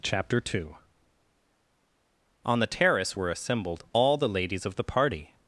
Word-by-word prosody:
Chapter 105 +5 0
two 80 -9 -6 1.7
On 120 0 +1
the 115 - +3
terrace 110 - +2
were 95 -2 -2
assembled 90 -2 -3
all 130 +5 +5
the 145 - +1
ladies 95 -1 -3
of 100 -3 -6
the - - -1
party. 75 - -1
100 Hz, 140 wpm, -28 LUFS, 90-120 Hz, 1.7 s, all